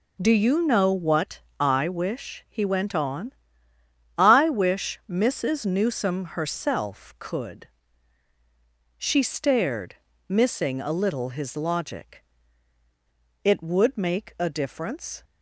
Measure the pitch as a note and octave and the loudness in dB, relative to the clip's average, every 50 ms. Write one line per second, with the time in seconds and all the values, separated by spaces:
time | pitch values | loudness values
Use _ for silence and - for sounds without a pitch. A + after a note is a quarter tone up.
0 | _ _ _ - F3+ A3 A#3 G#3 G3+ A#3+ C#4+ E4 E4+ D#4 B3+ G3+ F#3+ F#3+ F#3+ F#3 | _ _ _ 0 2 4 4 4 4 2 2 2 2 4 4 4 4 4 2 0
1 | E3+ D#3+ D3+ D3+ D#3 - - - _ _ _ _ D3 C#3 C3 C3 C#3+ F3 F#3 E3+ | 2 2 2 2 2 -2 -8 -20 _ _ _ _ 2 4 4 2 2 -2 -2 -2
2 | F3 F#3+ A3+ - - - - - _ _ _ - G#3 F#3+ F#3+ F#3 G3 G#3 - E3 | -2 -4 -4 -6 -10 -16 -16 -18 _ _ _ -4 0 0 0 0 -2 -2 -2 -2
3 | D3 - C#3 D3+ G3+ C4+ _ _ _ _ _ _ _ _ _ _ _ _ _ _ | -2 -2 -4 -6 -8 -10 _ _ _ _ _ _ _ _ _ _ _ _ _ _
4 | _ _ _ - F#3 G#3 A3+ C4+ D#4 E4 C4+ G#3+ F#3 F3+ F#3 G3 - - - - | _ _ _ 4 6 8 8 8 6 2 0 2 2 2 0 -2 -4 -10 -10 -12
5 | _ - F3 F3+ G3+ B3+ C4+ - - C4 D#4 C#4 - G3 F3+ F#3+ G#3+ A#3+ - - | _ -6 -2 0 0 0 0 0 -2 -2 -2 -2 -2 -2 0 2 0 0 0 -2
6 | - F#3+ F3 F#3 F#3 D#3+ - - D#3 - - - - D4 B3+ D#3+ G#2+ G#2 F#2+ - | -2 -2 -2 -2 -6 -8 -6 -6 -6 -6 -6 -4 -2 -2 -2 0 -2 -4 -8 -12
7 | - - - _ - - - D3 A#2+ G2 F2 - - _ _ _ _ _ _ _ | -20 -20 -20 _ -12 -8 -6 -6 -6 -8 -12 -16 -20 _ _ _ _ _ _ _
8 | _ _ _ _ _ _ _ _ _ _ _ _ _ _ _ _ _ _ _ _ | _ _ _ _ _ _ _ _ _ _ _ _ _ _ _ _ _ _ _ _
9 | - - - C#4+ B3+ - - - - C#4+ C4+ A#3+ F#3 C#3+ B2 G#2+ F#2 - - _ | -6 0 0 0 0 0 -6 -2 0 0 2 2 0 0 -2 -4 -8 -10 -14 _
10 | _ _ _ _ _ _ F#3 G#3+ A#3+ B3 - - F3 C#3 C3 C3 G2+ D3 D#3+ F3 | _ _ _ _ _ _ 0 2 2 0 0 -2 -2 -2 -2 -2 -4 -4 -4 -2
11 | G3+ G3+ D3+ C3 B2 B2+ A#2+ D3 C#3+ B2+ - D3+ D3+ E3+ E3+ F3 D#3+ - - F2 | -2 -2 -2 -4 -6 -6 -6 -8 -8 -6 -6 -6 -4 -2 -2 -2 -4 -6 -12 -12
12 | - _ - - _ _ _ _ _ _ _ _ _ _ _ _ _ _ _ _ | -14 _ -20 -20 _ _ _ _ _ _ _ _ _ _ _ _ _ _ _ _
13 | _ _ _ _ _ _ _ _ _ G3 G3+ G3 - D#3+ F3 F#3 G#3 C4 - A3 | _ _ _ _ _ _ _ _ _ 2 2 2 0 -2 2 4 4 2 2 0
14 | F#3 F3 F3 G3 - - - - F3 E3+ C#3+ D#3 C#3 C3 - - D#3+ F#3 C#4 E4+ | -2 0 -2 -2 -4 -8 -6 -4 -4 -2 0 -2 -4 -4 -4 -8 -6 -6 -8 -8
15 | - - - - - _ _ _ | -12 -14 -14 -16 -18 _ _ _